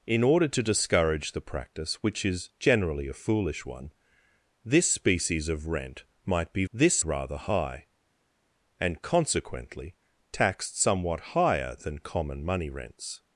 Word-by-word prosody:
In 115 Hz, +1 st, +3 dB
order 160 Hz, +6 st, +6 dB
to 130 Hz, -3 st, 0 dB
discourage 80 Hz, -8 st, +2 dB
the -, -, -6 dB
practice, 80 Hz, 0 st, -6 dB
which 110 Hz, -1 st, -2 dB
is 90 Hz, -2 st, -2 dB
generally 80 Hz, -, +3 dB
a 65 Hz, -, -11 dB
foolish 110 Hz, -4 st, -1 dB
one, 65 Hz, +4 st, -12 dB, 0.7 s
this 165 Hz, +10 st, +5 dB
species 85 Hz, -3 st, +2 dB
of 80 Hz, -1 st, -4 dB
rent 65 Hz, -5 st, -6 dB, 0.2 s
might 85 Hz, -3 st, -1 dB
be 95 Hz, -, 0 dB
this 165 Hz, +9 st, +5 dB
rather 70 Hz, -2 st, -4 dB
high, -, -, -3 dB, 0.9 s
and 85 Hz, -2 st, -2 dB
consequently 160 Hz, -, -2 dB, 0.4 s
taxed -, -, 0 dB
somewhat 90 Hz, -4 st, +1 dB
higher 65 Hz, -2 st, +2 dB
than 75 Hz, -2 st, -9 dB
common 75 Hz, -4 st, -6 dB
money 85 Hz, -2 st, -2 dB
rents. 65 Hz, -3 st, -10 dB
85 Hz, 135 wpm, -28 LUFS, 75-105 Hz, 0.9 s, order